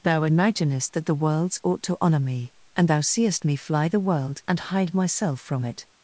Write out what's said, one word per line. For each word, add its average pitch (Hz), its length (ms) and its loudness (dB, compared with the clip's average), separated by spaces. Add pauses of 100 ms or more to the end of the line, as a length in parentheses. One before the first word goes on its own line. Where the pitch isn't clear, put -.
Thou 160 200 2
imaginest 160 680 2
that 160 120 -4
the 165 80 0
worlds 156 500 0
ought 180 200 -2
to 175 180 -2
honor 160 180 4
me, 127 340 -4 (220)
and 175 140 4
thou 151 140 4
seest 226 420 0
me 147 120 2
fly 151 340 0
the 208 100 0
world 147 480 -2
and 180 100 0
hide 185 360 -2
myself 175 460 -2
from 127 260 -4
it. - 200 -10 (180)